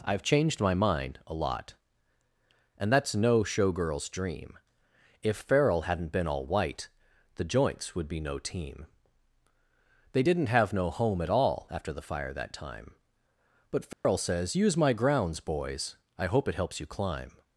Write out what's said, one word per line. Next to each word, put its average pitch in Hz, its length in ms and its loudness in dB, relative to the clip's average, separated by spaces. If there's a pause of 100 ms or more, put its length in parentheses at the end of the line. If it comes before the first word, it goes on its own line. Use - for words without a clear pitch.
I've 98 200 -2
changed 151 360 2
my 95 140 2
mind 85 540 0
a 82 60 -8
lot, 69 420 -6 (1000)
and 104 140 0
that's 139 220 2
no 113 300 4
showgirl's 87 640 0
dream; 90 480 -6 (640)
If 107 160 0
Farrell 120 460 4
hadn't 85 280 -2
been 90 140 0
all 69 180 -2
white, 82 460 -2 (460)
the 101 80 -4
Joints 117 500 0
would 82 140 -4
be 80 120 -6
no 71 200 -4
team. 80 480 -10 (1300)
They 131 100 2
didn't 170 240 2
have 110 260 4
no 90 180 0
home 104 300 0
at 80 80 0
all 104 400 2
after - 240 -8
the 71 140 -10
fire 69 260 -6
that 67 220 -8
time, 62 400 -14 (760)
But - 120 -4
Farrell - 340 0
says, 90 360 -2
"Use 190 220 2
my 151 160 4
grounds, 113 480 2
boys; 67 560 -6 (200)
I 92 100 -2
hope 107 220 2
it 95 60 -2
helps 90 240 -4
you 87 80 -8
climb." 76 520 -6 (200)